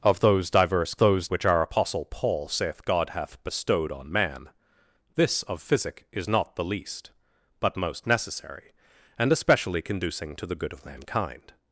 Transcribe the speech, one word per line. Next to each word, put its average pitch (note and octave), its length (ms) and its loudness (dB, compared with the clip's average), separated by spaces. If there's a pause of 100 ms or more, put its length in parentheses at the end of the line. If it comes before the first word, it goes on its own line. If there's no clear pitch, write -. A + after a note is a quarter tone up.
Of G2+ 160 4
those G2 300 4
diverse F2+ 480 2
those G2 320 4
which - 160 -2
our F2 160 6
apostle E2 440 -2
Paul D#2+ 420 -4
saith - 380 -4
God F2 260 0
hath - 320 -8
bestowed E2 480 -2
on C#2 200 -10
man, D2+ 380 -2 (680)
this - 280 0
of F#2 180 -8
physic - 500 -2
is F2+ 180 -6
not G#2+ 260 0
the F2 100 -2
least, - 460 -8 (480)
but - 180 0
most F2 300 -4
necessary, - 640 -4 (480)
and B2+ 120 2
especially G#2 500 2
conducing E2 560 -6
to - 100 -8
the E2+ 80 -4
good D2 180 -6
of C#2+ 120 -18
mankind. C#2+ 680 -6 (180)